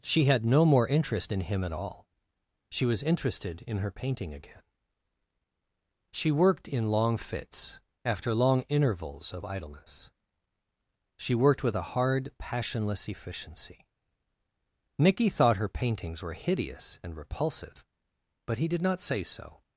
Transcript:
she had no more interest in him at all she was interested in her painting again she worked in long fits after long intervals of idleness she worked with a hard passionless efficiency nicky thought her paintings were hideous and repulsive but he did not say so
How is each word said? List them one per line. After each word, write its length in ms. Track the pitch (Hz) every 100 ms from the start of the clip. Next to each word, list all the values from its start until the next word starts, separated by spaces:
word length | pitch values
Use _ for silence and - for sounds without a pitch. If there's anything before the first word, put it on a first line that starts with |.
she 240 | - 160
had 200 | 139 127
no 200 | 113 139
more 220 | 165 135 113
interest 460 | 147 151 98 -
in 100 | 98
him 220 | 85 98
at 100 | 90
all 340 | 80 95 - _ _ _ _ _ _ _
she 160 | - 123
was 180 | 110
interested 600 | 143 170 123 - 95 85
in 160 | - 104
her 120 | 98
painting 420 | - 135 127 87
again 280 | 71 - - _ _ _ _ _ _ _ _ _ _ _ _ _ _ _
she 200 | - 160
worked 360 | 147 185 185 -
in 220 | 123 110
long 280 | 107 113 113
fits 640 | - 80 - - - - _ _ 123
after 280 | 104 123
long 280 | 113 127 131 -
intervals 640 | 147 139 92 78 71 -
of 120 | 90
idleness 680 | 95 95 76 71 - - - _ _ _ _ _ _ _ _ _ _ _
she 160 | -
worked 300 | 117 139 135
with 100 | 123
a 240 | 98 85 127
hard 320 | 127 131 131 _
passionless 720 | - 120 - 117 104 101 -
efficiency 760 | 98 - - - 78 - - _ _ _ _ _ _ _ _ _ _ _ -
nicky 280 | 170 190 226
thought 280 | - 123 101
her 120 | 104
paintings 540 | - 123 113 82 82
were 120 | 85
hideous 680 | 80 - 160 71 64 - -
and 140 | 90 78
repulsive 680 | 73 - 156 - - - _ _ _ _ _ _ -
but 120 | 110
he 100 | 156
did 140 | 170
not 180 | 185 185
say 240 | - 113
so 380 | 87 - - - _